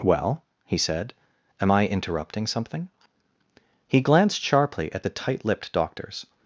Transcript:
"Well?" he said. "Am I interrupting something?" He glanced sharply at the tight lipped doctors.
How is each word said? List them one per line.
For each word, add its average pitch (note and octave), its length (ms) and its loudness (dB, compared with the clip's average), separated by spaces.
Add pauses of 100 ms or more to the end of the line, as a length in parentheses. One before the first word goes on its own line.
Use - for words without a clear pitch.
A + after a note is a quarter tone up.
"Well?" F#2 380 2 (240)
he - 120 -2
said. E2 360 -4 (460)
"Am G2 140 4
I G2+ 120 4
interrupting F#2 640 -4
something?" D#3 400 -6 (960)
He C3+ 140 2
glanced D#3+ 420 4
sharply C#3 520 0
at F#2+ 100 -6
the - 80 -4
tight - 340 -4
lipped - 300 -2
doctors. - 540 -4 (200)